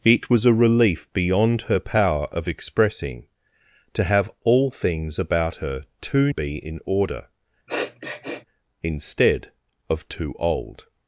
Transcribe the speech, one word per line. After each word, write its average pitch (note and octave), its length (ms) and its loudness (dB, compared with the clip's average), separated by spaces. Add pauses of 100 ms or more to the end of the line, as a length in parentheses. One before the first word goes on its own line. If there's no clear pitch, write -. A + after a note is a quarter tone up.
It A#2 280 4
was A#2 160 2
a A#2+ 80 6
relief A#2 600 2
beyond G2 500 0
her G2 180 0
power E2+ 460 0
of E2 200 -6
expressing D#2+ 800 -2 (680)
to G2 100 0
have G2+ 260 0 (120)
all B2+ 280 4
things D#2+ 480 -4
about E2 380 -2
her C2+ 280 -6 (160)
too C#3 300 0
be D2+ 300 -4
in D#2 280 -8
order, F#2 400 -2 (1600)
instead D#2 680 -2 (360)
of D#2+ 200 -4
too D2+ 280 -6
old. C2 520 -4 (200)